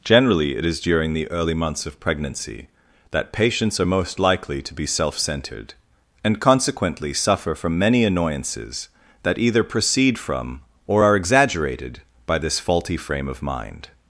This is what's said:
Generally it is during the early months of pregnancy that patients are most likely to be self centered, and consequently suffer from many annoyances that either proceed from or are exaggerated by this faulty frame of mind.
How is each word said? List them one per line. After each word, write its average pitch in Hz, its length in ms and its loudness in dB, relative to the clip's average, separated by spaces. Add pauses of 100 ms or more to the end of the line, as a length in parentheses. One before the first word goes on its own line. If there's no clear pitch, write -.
Generally 98 540 4
it 73 80 -4
is 85 140 0
during 80 340 2
the 80 160 -4
early 82 240 0
months 80 320 -2
of - 140 -10
pregnancy 71 680 -6 (420)
that - 200 -4
patients 110 480 0
are 92 60 2
most 90 340 0
likely 90 440 0
to - 120 -14
be 78 120 -6
self 76 320 -2
centered, 64 560 -8 (500)
and 107 160 0
consequently 92 720 0
suffer 87 420 0
from 82 260 -2
many 117 260 4
annoyances 78 840 -2 (340)
that 87 140 0
either 113 260 2
proceed 127 540 2
from 64 440 -6 (240)
or 104 180 4
are 104 120 6
exaggerated 82 840 0 (260)
by 82 120 2
this 76 220 -2
faulty 87 360 0
frame 71 320 -4
of 65 140 -8
mind. 62 460 -8 (220)